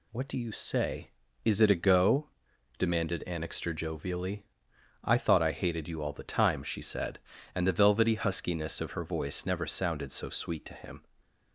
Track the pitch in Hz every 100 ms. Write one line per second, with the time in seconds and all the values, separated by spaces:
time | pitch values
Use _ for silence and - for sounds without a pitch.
0 | _ 113 135 135 117 - - 131 82 73
1 | 87 _ _ _ 113 104 107 90 98 92
2 | 95 135 - _ _ _ _ _ 90 85
3 | 80 85 - 85 82 - 85 80 80 80
4 | 92 90 92 104 _ _ _ _ _ _
5 | - 123 - 92 80 78 90 82 78 80
6 | 73 - - - 104 76 - - - 67
7 | - - - - - 90 90 87 104 101
8 | 113 110 120 - - 82 78 - 80 -
9 | 80 85 71 - 95 90 87 - 90 78
10 | 69 - 71 - - 80 - - - 67
11 | _ _ _ _ _